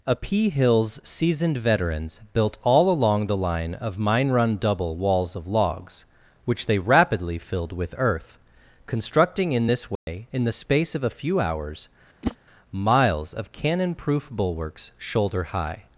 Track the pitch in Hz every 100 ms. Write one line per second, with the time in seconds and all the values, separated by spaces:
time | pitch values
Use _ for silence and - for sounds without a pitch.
0 | - 123 - 202 220 139 127 113 110 -
1 | - - 165 151 170 135 113 104 87 78
2 | 80 - 107 113 107 - 123 135 185 165
3 | 113 104 104 101 90 85 82 - 110 95
4 | 104 113 139 127 113 104 110 95 87 82
5 | 98 92 87 95 87 107 92 87 87 -
6 | - _ _ _ - 117 - 104 92 143
7 | 175 95 87 85 - 95 85 87 85 -
8 | 127 80 - - _ _ _ _ - 113
9 | - 151 175 - 185 123 117 120 - 101
10 | - 90 117 131 117 - - 143 165 156
11 | 123 - 143 185 90 80 76 78 - _
12 | _ _ - - _ - _ 98 104 127
13 | 123 78 78 - 104 - 147 175 185 170
14 | - 143 - 110 92 82 80 - - _
15 | - 113 101 92 85 92 78 85 -